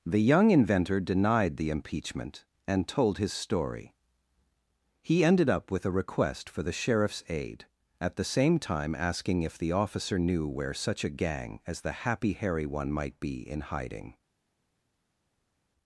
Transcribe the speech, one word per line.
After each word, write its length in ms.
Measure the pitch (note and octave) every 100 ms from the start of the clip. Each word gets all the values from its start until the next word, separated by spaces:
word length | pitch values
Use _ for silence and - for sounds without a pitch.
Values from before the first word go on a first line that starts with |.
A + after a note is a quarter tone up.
The 160 | F2 G#2+
young 280 | A2 D#3+ A3
inventor 500 | E3+ A2 F#2+ F2+ G2
denied 580 | F2+ F#2 G2+ A2+ F#2 D2
the 120 | D#2
impeachment, 760 | D2+ - D#2+ - C2+ C2 - _ _
and 220 | - F#2+ F2+
told 320 | - A2+ F#2
his 120 | G2
story. 640 | - - F#2 C2+ A1+ A#1 _ _ _ _ _ _ _ _ _ _ _
He 200 | - E3
ended 240 | D#3+ F#3 C#3+
up 220 | F2+ -
with 160 | F#2+
a 60 | G2+
request 580 | F#2 - - E2+ C2 -
for 140 | -
the 80 | D#2+
sheriff's 520 | - - A2 G#2 - -
aid, 360 | D#2+ A#1+ A1 - _ _ _
at 160 | F2+
the 80 | -
same 340 | F#2 - C#3+ E3+
time 380 | - D#2+ D2+
asking 480 | C#2+ F2 F2 - F2+
if 160 | D#2+ -
the 140 | E2
officer 440 | F#2 G#2 F#2+ - G2
knew 300 | F2 F2 D2+
where 260 | C#2 C#2
such 300 | D2 - G#2
a 120 | F#2+
gang 440 | C#2+ F2 C#2+ A#1 A1 -
as 140 | E2
the 220 | D#2 -
Happy 300 | B2 A2+ A2
Harry 320 | F2 G2+ D#2+
one 260 | D2+ D2 C#2
might 280 | D2 C#2+ -
be 280 | D#2 B1+ A1+
in 140 | D2+
hiding. 540 | C#2+ D2 B1 G#1+ G1+ - _ _ _ _ _ _ _ _ _ _ _ _ _ _ _ _